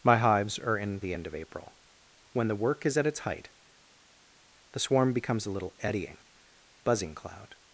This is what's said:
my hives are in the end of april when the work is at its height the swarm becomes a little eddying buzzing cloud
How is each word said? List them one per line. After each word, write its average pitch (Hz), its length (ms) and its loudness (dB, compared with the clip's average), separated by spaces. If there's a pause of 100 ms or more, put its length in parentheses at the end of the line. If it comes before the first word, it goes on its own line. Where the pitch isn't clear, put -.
my 120 140 8
hives 104 400 4
are 110 200 -2
in 101 240 -4
the 92 120 -4
end 85 140 -6
of 85 80 -8
april - 400 -12 (600)
when 120 140 0
the 107 80 0
work 117 300 -2
is 143 100 0
at 143 120 2
its 151 140 -4
height - 280 -8 (1200)
the 127 60 -6
swarm 131 340 4
becomes 117 340 -2
a 101 40 -6
little 92 300 -6
eddying 104 360 -4 (680)
buzzing 98 320 0
cloud - 400 -16 (180)